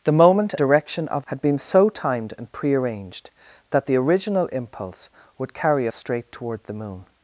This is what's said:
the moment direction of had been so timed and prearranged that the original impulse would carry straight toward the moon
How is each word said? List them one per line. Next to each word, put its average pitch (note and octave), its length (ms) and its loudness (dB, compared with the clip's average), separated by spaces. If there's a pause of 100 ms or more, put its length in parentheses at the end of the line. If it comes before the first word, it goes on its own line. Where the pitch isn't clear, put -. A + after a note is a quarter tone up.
the D#3 220 6
moment G3+ 320 4
direction D3 520 2
of - 180 -4
had C3+ 140 -8
been C#3+ 200 2
so G3 280 4
timed B2 480 -4
and - 160 -14
prearranged B2 760 -4 (400)
that - 160 2
the C3+ 100 2
original F3+ 520 0
impulse A2 640 -10 (260)
would C3 160 -8
carry C#3 380 0
straight - 400 -6
toward A#2 320 -10
the G#2+ 100 -12
moon G2+ 300 -12 (200)